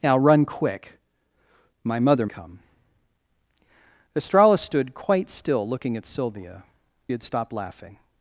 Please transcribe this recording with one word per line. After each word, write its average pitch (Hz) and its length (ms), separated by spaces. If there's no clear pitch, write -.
Now, 135 140
run 147 280
quick. - 540
My 113 160
mother 123 260
come." 90 360
Estralla 196 420
stood 131 380
quite 190 340
still 113 400
looking 123 280
at 110 80
Sylvia. 98 600
Had 120 100
stopped - 300
laughing. 98 460